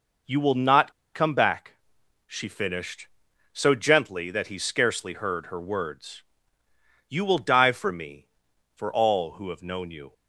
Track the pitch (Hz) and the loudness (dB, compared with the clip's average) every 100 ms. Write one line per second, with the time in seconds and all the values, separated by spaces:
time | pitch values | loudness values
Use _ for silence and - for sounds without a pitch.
0 | _ _ - 139 143 127 131 139 151 _ | _ _ -4 0 2 2 6 6 4 _
1 | _ - 156 135 107 85 - _ _ _ | _ -2 0 4 2 0 -10 _ _ _
2 | _ _ _ - 104 - 101 90 87 - | _ _ _ -12 -12 -6 -6 -4 -10 -16
3 | - _ _ _ _ - 143 131 143 156 | -20 _ _ _ _ 0 0 2 4 4
4 | 117 90 87 101 92 95 - - 120 - | 4 -8 -6 -6 -6 -8 -6 0 0 -2
5 | 95 87 104 87 - 90 87 101 80 73 | -10 -8 -6 -6 -8 -12 -6 -6 -6 -10
6 | - - _ _ _ _ _ _ _ _ | -18 -20 _ _ _ _ _ _ _ _
7 | _ 147 196 170 113 127 127 123 104 87 | _ -6 0 0 4 6 6 2 -6 -6
8 | 76 73 _ _ _ _ _ _ 104 120 | -12 -16 _ _ _ _ _ _ -4 2
9 | 113 98 82 85 95 82 90 92 87 80 | 2 2 -2 -8 -10 -10 -8 -8 -10 -14
10 | 67 _ | -18 _